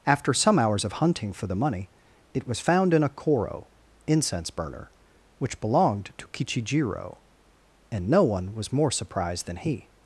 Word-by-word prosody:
After 140 0 +3
some 190 - +6
hours 105 - +3
of 105 - -5
hunting 155 -10 0
for 110 +4 -8
the 95 -3 -4
money 100 -5 -2 0.4
it - - -4
was - - -3
found 180 +1 +4
in 160 -2 +6
a 145 - +2
koro 145 -1 -2 0.4
(incense 135 - +1
burner) - - -10 0.5
which - - -5
belonged 100 -2 +2
to - - -14
Kichijiro, 135 +5 -3 0.7
and 100 -4 -4
no 200 +6 +7
one 100 - -1
was 105 -1 -7
more 150 +3 +3
surprised 90 -6 -3
than 85 - -9
he. 80 - -5
115 Hz, 165 wpm, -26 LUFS, 100-155 Hz, 0.7 s, no